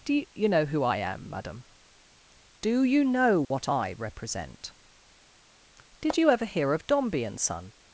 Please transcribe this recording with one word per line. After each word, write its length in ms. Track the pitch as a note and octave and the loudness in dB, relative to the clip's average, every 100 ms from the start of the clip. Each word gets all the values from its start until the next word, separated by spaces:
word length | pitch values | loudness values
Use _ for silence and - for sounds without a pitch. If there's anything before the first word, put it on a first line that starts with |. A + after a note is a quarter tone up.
Do 200 | - C#4+ - | 0 -2 -2
you 160 | - G#3 | -2 2
know 160 | E3+ | 2
who 180 | D3+ D3+ | 2 0
I 140 | B2 G2+ | 0 0
am, 300 | F#2+ F#2+ - | -4 -6 -10
Madam? 340 | F#2+ F#2 G#2+ - _ _ _ _ _ _ - _ _ | -10 -10 -14 -18 _ _ _ _ _ _ -20 _ _
Do 220 | G#3+ B3 | 0 2
you 200 | C4 C#4+ | 4 4
know 360 | C#4 B3+ B3+ F#3 | 4 4 4 4
what 300 | C#3 C3+ - | 2 -2 0
I 280 | C#3 F#2+ F#2 | -2 -2 -6
represent? 760 | A2 - A2+ F#2+ C#2+ A#1 - - _ _ _ _ _ _ _ _ _ - - - | -10 -8 -8 -8 -10 -14 -18 -18 _ _ _ _ _ _ _ _ _ -20 -20 -4
Did 180 | D4+ D#4+ | -2 4
you 120 | D#4+ | 4
ever 160 | A#3+ A3 | 4 0
hear 280 | F3 C#3 | -2 0
of 140 | D#3+ - | 0 0
Dombey 380 | C#4+ B3 D#3+ A2+ | 0 0 -2 -4
and 140 | G#2 | -4
Son? 320 | - E2+ F#2 - _ | -6 -6 -10 -20 _